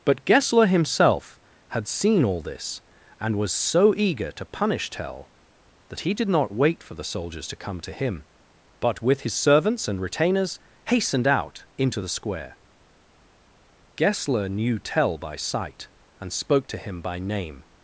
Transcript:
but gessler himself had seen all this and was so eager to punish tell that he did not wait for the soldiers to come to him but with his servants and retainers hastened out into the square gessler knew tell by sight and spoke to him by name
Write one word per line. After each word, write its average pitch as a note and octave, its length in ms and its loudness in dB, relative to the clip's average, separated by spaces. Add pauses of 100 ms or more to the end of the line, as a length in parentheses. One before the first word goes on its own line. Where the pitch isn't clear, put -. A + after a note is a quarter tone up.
but C#3 220 2
gessler A3+ 420 6
himself E3 720 2 (300)
had A2 180 -4
seen G3 380 2
all F#2 160 0
this - 400 -10 (380)
and G#2+ 160 0
was G2+ 180 0
so G3 420 4
eager D3 360 -2
to - 140 -10
punish - 440 -2
tell C2+ 400 -10 (600)
that - 120 -10
he F3+ 120 0
did G#3+ 160 -2
not C#3 260 2
wait D3+ 260 2
for - 140 -14
the D#2+ 80 -10
soldiers E2+ 460 -8
to - 60 -8
come F#2 260 -8
to - 100 -12
him F#2+ 340 -4 (540)
but A#2 220 0
with C3+ 200 2
his - 140 -4
servants D3+ 520 2
and G2 140 -2
retainers F3+ 560 0 (280)
hastened C3+ 420 0
out G2+ 380 0 (120)
into B2+ 240 0
the F#2 80 -6
square E2 480 -6 (1400)
gessler C#3 500 0
knew A2 300 0
tell G2+ 400 0
by D2+ 180 -8
sight - 540 -8 (300)
and F#2+ 120 -8
spoke - 360 0
to G2+ 100 -8
him F2+ 240 -8
by F2+ 180 -6
name F#2 440 -6 (200)